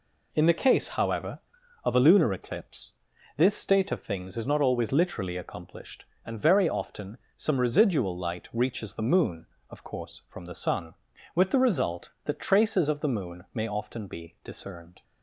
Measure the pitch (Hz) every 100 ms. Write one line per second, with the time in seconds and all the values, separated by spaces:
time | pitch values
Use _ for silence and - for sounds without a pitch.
0 | _ _ _ - 160 165 180 170 - -
1 | 98 90 92 147 _ _ _ _ 123 120
2 | 135 196 127 95 - 87 - - - _
3 | _ _ _ - 180 - - 196 185 107
4 | - 95 92 117 113 147 135 123 113 135
5 | 180 - 92 90 - - 87 - - -
6 | - _ - 113 151 196 185 104 - -
7 | 95 120 _ - - 139 123 131 214 170
8 | 98 90 87 87 - 117 131 - 107 -
9 | 113 180 120 82 - _ _ 110 - 95
10 | 82 - _ - 87 90 - 117 82 _
11 | _ _ - - 185 262 254 151 92 87
12 | - _ - 143 - 196 220 185 147 143
13 | 147 110 90 87 - 117 110 104 - 123
14 | 101 85 82 _ - 101 101 87 85 90
15 | _ _